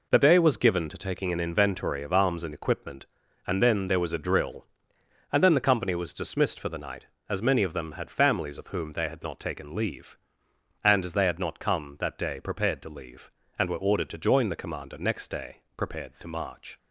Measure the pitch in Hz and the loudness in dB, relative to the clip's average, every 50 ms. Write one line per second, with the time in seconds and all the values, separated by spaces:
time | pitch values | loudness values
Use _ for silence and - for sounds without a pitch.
0 | _ _ - 120 127 147 175 180 165 156 - - - 117 92 90 82 78 - - | _ _ 6 8 8 8 8 8 6 6 4 6 4 4 4 4 -2 -2 -6 -6
1 | - 95 92 - 95 90 87 85 85 85 85 104 101 101 95 85 95 82 73 69 | -4 -4 -4 -2 -2 -2 0 0 -2 0 2 4 4 4 2 0 -2 -4 -2 -4
2 | 71 73 87 95 98 92 85 82 82 78 76 - - - 120 _ _ 82 69 67 | -4 2 2 4 4 4 0 -2 -6 -6 -8 -4 -2 -2 -2 _ _ -14 -14 -14
3 | - _ _ _ _ _ _ _ _ - 95 98 117 123 110 101 95 90 95 92 | -16 _ _ _ _ _ _ _ _ -2 0 4 4 4 4 2 2 0 2 0
4 | 87 82 85 82 78 90 95 90 73 65 - - _ _ _ _ _ _ _ _ | 2 0 -2 -4 0 0 0 2 0 -2 -8 -14 _ _ _ _ _ _ _ _
5 | _ _ _ _ _ _ - 147 170 185 160 131 - 139 127 113 98 95 90 85 | _ _ _ _ _ _ 0 2 4 4 4 4 4 2 2 2 0 -2 -2 -2
6 | 87 82 - - 95 - - 143 151 - - - - 87 80 76 73 67 65 65 | -4 -6 -6 -6 -4 -4 0 0 0 0 0 -4 -4 -6 -6 -6 -8 -10 -12 -12
7 | - _ _ _ _ _ 104 95 104 131 135 123 101 87 85 87 80 80 78 85 | -14 _ _ _ _ _ -4 0 2 2 2 2 2 0 -2 -4 -6 -4 -8 -10
8 | 82 - - - 143 143 120 90 78 73 71 73 - - - 92 80 78 76 85 | -10 -8 0 2 2 2 2 0 -4 -6 -8 -10 -12 -6 -6 -4 -4 -4 -4 -4
9 | 82 78 80 80 - 80 69 _ - 87 76 - 76 73 78 101 113 95 69 64 | -4 -6 -6 -6 -8 -8 -8 _ -8 -8 -8 -8 -10 -8 -4 -4 -4 -4 -4 -8
10 | - - - _ _ _ _ _ _ _ _ _ _ _ _ _ - 104 104 98 | -18 -20 -20 _ _ _ _ _ _ _ _ _ _ _ _ _ 4 4 4 4
11 | 90 90 82 101 98 90 85 85 95 82 - - - 107 95 82 76 71 73 - | 2 -2 0 2 2 2 0 0 -4 -4 -4 -4 0 0 0 0 -2 -8 -8 -6
12 | 90 82 - - 92 78 69 71 _ - 90 - 104 101 78 71 - 80 76 71 | -6 -6 -4 -4 -6 -4 -4 -6 _ -8 -4 -2 -2 -2 -2 -4 -10 -14 -12 -12
13 | 67 62 62 73 - - _ _ _ _ _ - 101 87 87 80 95 98 104 90 | -14 -14 -18 -20 -20 -20 _ _ _ _ _ -2 -2 -2 -2 0 2 2 2 2
14 | 80 - - 82 - 104 127 139 123 101 85 - - 87 80 73 69 67 71 71 | 0 -4 -6 -2 0 2 2 2 2 -2 -4 -6 -6 -8 -8 -8 -8 -12 -10 -4
15 | 87 107 113 - - - - 73 65 62 - _ _ _ _ - 101 - - 80 | -4 -4 -4 -4 -6 -6 -6 -8 -8 -10 -16 _ _ _ _ -8 -8 -6 -6 -10
16 | 71 64 _ _ - 85 80 82 78 67 62 _ - - - _ _ _ | -10 -10 _ _ -12 -8 -6 -6 -6 -8 -10 _ -18 -18 -18 _ _ _